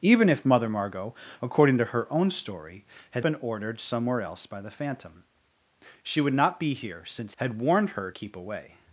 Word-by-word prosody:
Even 225 +2 +8
if 145 - +2
Mother 125 -3 +5
Margot, 100 0 -4 0.3
according 130 +1 +5
to 120 - +2
her 120 -1 -2
own 180 +5 +2
story, 100 - -10 0.3
had 125 - -2
been 160 -2 +1
ordered 115 -2 -5
somewhere 120 0 -1
else - - -9
by 100 - -12
the 110 +2 -13
Phantom, 100 - -9 0.8
she 155 - 0
would 145 -2 +2
not 175 +6 +3
be 150 -4 0
here 90 -10 -10
since 105 0 -9
had 120 -3 -3
warned 180 - +3
her 95 -2 -6
keep 105 +2 -13
away. 90 -1 -11
120 Hz, 190 wpm, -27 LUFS, 105-145 Hz, 0.8 s, Even